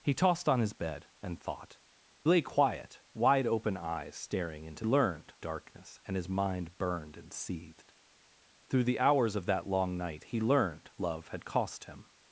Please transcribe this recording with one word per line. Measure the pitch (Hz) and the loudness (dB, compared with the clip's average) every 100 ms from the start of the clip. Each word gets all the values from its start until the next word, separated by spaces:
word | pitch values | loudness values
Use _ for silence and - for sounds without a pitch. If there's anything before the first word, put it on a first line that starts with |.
He | - | 0
tossed | 135 185 170 - | 4 4 4 2
on | 127 | 4
his | 107 | 2
bed | - 82 71 - _ | 0 -6 -6 -12 _
and | 95 87 | -8 -6
thought; | - 71 - - _ _ _ _ | -6 -8 -12 -20 _ _ _ _
lay | 147 175 | 4 4
quiet, | 139 - 135 - - - _ | 2 2 2 0 -10 -18 _
wide | 110 120 139 120 | 2 4 4 4
open | 113 107 92 | 0 0 -2
eyes | 82 82 71 | -4 -4 -6
staring | - - 98 85 78 | -12 -4 -2 -2 -6
into | 78 76 | -10 -6
learned | 113 135 110 78 - - | 0 2 2 0 -12 -10
darkness, | 85 78 - - - - - | -8 -8 -10 -20 -20 -16 -6
and | 95 | -4
his | 87 | -2
mind | 95 98 92 85 - | -2 0 -2 -6 -4
burned | 92 87 78 82 | -2 -2 -6 -16
and | 80 | -14
seethed. | - - 85 78 - - _ _ _ _ _ _ _ _ | -12 -8 -8 -10 -20 -20 _ _ _ _ _ _ _ _
Through | 131 120 | 2 2
the | 120 | 4
hours | 131 143 117 101 | 4 4 2 0
of | 90 | 0
that | 92 95 | 0 2
long | 95 92 90 | 0 0 -2
night | 87 78 - | -4 -6 -6
he | 117 | -2
learned | 110 139 95 78 - - | 2 4 2 -2 -16 -4
love | 87 80 - | -4 -4 -6
had | 87 | -10
cost | - 131 104 - | -4 -2 -2 -8
him. | - 98 - _ _ | -14 -16 -20 _ _